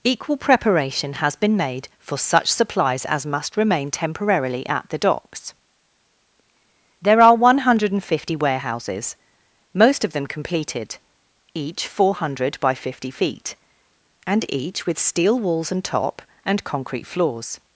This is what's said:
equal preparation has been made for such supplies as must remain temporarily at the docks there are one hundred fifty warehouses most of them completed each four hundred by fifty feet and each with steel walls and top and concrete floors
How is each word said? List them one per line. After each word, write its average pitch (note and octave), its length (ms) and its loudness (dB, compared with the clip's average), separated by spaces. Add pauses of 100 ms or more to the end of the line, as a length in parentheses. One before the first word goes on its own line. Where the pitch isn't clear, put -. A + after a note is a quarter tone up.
equal C4+ 340 -2
preparation D#3+ 760 2
has D3 220 -2
been G#3+ 200 2
made C3 320 -4 (120)
for - 180 -8
such - 300 2
supplies C#3+ 580 0
as D3+ 180 -2
must D3 320 -6
remain F3 360 2
temporarily D#3 760 -2
at - 240 -4
the D#3 80 -4
docks - 560 -2 (1500)
there G#3+ 220 6
are A#3 140 10
one B3 240 4
hundred G#3+ 440 2
fifty - 320 -2
warehouses B2+ 800 -4 (600)
most A#3 280 6
of F3 100 -4
them C#3 120 -4
completed D3+ 720 -6 (560)
each D#3 320 -8
four G3 300 2
hundred C3 440 -4
by C3+ 140 2
fifty C3 380 -8
feet - 440 -4 (680)
and G#3 240 0
each C3+ 380 -6
with E3 100 -4
steel G3+ 420 0
walls E3 320 -2
and F#3 120 -2
top - 400 -4 (200)
and G3 200 -2
concrete - 420 -6
floors C3 560 -4 (140)